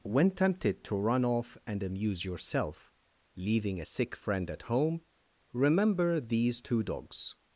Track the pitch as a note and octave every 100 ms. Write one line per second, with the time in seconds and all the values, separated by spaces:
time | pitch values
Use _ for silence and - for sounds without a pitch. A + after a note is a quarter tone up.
0 | G2 A#2+ F#3 F#3 F#3+ F#3 A2 F#2 - G2
1 | G#2 B2+ B2 A#2+ A#2+ - - G2+ F#2 F#2+
2 | G#2+ F2+ F#2+ F2 - C#3 E2 - - _
3 | _ _ _ - F#2+ A2+ G#2 F#2 D#2+ -
4 | B2 - - F#2+ E2+ D#2 - A#2+ D#3 E3
5 | _ _ _ _ _ A#2+ C#3+ E3 G#3+ F3+
6 | F3 E3 A#2 A#2 A#2+ B2 - A#2 F#2+ C#2+
7 | C2+ - - - _